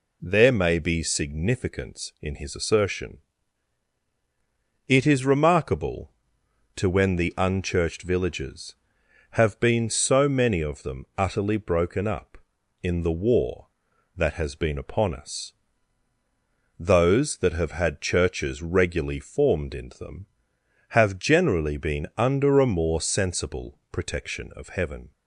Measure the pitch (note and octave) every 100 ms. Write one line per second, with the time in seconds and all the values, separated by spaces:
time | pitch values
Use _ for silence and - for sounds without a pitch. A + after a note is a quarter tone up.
0 | _ _ F2 G2+ B2+ A#2 F2 E2+ E2 E2
1 | D2+ - D2+ D2+ F2+ B2+ - - A#1 -
2 | - _ D#2 C#2+ D2+ - - A2 G2 -
3 | A1+ - _ _ _ _ _ _ _ _
4 | _ _ _ _ _ _ _ _ - C3
5 | D3 C#3 C3+ C#3 D#3 F3 - D#2+ D2 B1+
6 | - _ _ _ _ _ _ - G2 F#2
7 | F#2+ F2 E2+ - F#2 F#2+ - F#2+ E2 -
8 | E2+ F2+ F2+ - C2+ - - _ _ _
9 | _ _ _ - A2+ - A#2 A#2 A2+ -
10 | - C3+ C#3+ C3 B2 F2+ D2+ C#2+ - C2
11 | - - F#2+ - G2+ G#2+ - E2+ F2 G2
12 | G#2 E2 - - _ _ _ _ F2+ F2
13 | E2+ E2 G#2+ A2 B1 - _ _ _ _
14 | _ - D#2 - D2+ - D#2+ C#2+ - -
15 | G#2 D2 - - - _ _ _ _ _
16 | _ _ _ _ _ _ _ - E2+ F2+
17 | F2 G#2+ D3 - F2+ E2+ D#2+ D#2+ E2+ C#2+
18 | - F2+ F2+ - C#2+ C2+ E2 F#2 F2+ E2+
19 | C#2+ C#2+ - - C#3+ E2 C#2+ C2 B1 -
20 | - E2 G2 _ _ _ _ _ _ A#2
21 | G#2+ F#2+ - D#3 F3 F2 D2+ D2 D#2 D2
22 | D#2+ - B2 C#3 C#3+ C#3 C3 F2 D#2+ D#2+
23 | - - F#2+ - C#2+ C2 B1 _ _ -
24 | - - - - - - - - E2+ B1+
25 | B1 _